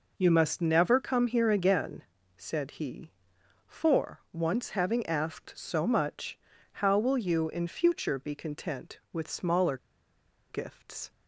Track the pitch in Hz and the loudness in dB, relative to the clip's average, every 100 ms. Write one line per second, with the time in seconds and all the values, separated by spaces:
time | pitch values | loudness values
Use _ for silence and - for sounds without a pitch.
0 | _ _ 180 165 156 - 165 160 170 254 | _ _ 4 6 4 0 2 4 4 2
1 | - 247 247 240 226 208 175 180 - - | 2 0 2 2 2 2 2 2 -2 -10
2 | - _ _ _ - 156 139 - 143 123 | -16 _ _ _ -6 -4 -4 -6 -8 -8
3 | 151 _ _ _ _ _ _ - 320 208 | -14 _ _ _ _ _ _ -2 2 2
4 | - - _ 170 165 220 - 208 185 233 | 0 -14 _ -4 0 0 -2 -2 0 0
5 | - 156 160 - - - - 160 180 226 | -2 -2 -2 -6 -18 -16 -4 -2 2 0
6 | 147 - - - _ - _ - 196 202 | 0 -6 -14 -14 _ -20 _ -2 2 2
7 | 240 269 185 165 160 175 170 - 339 339 | 2 0 0 0 0 -2 -4 2 0 2
8 | - 135 147 147 151 151 - 135 - - | -2 -2 -4 -6 -6 -6 -6 -6 -8 -20
9 | _ 165 160 - 175 175 180 131 _ _ | _ -6 -6 -4 0 2 2 0 _ _
10 | _ _ _ _ _ - - - - - | _ _ _ _ _ -8 -8 -14 -16 -14
11 | - _ | -14 _